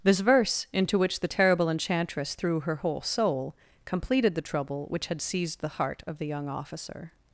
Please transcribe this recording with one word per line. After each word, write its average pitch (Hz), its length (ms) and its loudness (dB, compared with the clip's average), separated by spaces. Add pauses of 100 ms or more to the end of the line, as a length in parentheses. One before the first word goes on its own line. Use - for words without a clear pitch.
This 196 160 6
verse, 226 540 4
into 190 240 2
which 185 220 2
the 180 80 -2
terrible 175 420 4
enchantress 160 640 -2
threw 170 280 0
her 151 160 -4
whole 143 240 -2
soul, 139 540 0 (300)
completed 208 500 2
the 160 60 0
trouble 143 480 -4
which 170 180 -4
had 160 120 -4
seized 175 400 -4
the 156 80 -4
heart 143 400 -4
of 151 100 -8
the 151 100 -6
young 143 200 -4
officer. 139 640 -10 (220)